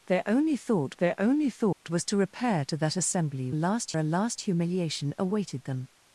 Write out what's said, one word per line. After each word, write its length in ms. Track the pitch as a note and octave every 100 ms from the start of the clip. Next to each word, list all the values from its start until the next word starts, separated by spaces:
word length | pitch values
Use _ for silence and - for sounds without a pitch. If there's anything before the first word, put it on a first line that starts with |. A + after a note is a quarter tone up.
| -
Their 160 | F3+
only 320 | - A#3+ D#4+ C4
thought 400 | - G3+ C3+ -
their 160 | F3 -
only 340 | G3+ D4 C#4+
thought 420 | - A3 D#3+ -
was 140 | E3 -
to 100 | G3+
repair 480 | F#3+ - A#3+ F3 C3+
to 100 | D#3
that 200 | D#3 F3+
Assembly 540 | - F#3 D#3 C3+ B2+
last 380 | D3+ F3 A3+ - D#3
a 80 |
last 380 | D#3 E3+ A3+ -
humiliation 720 | - E3+ E3+ F#3 E3 - C#3+ -
awaited 460 | F#3 G#3 F#3 C3
them. 240 | - C3 B2+ _ _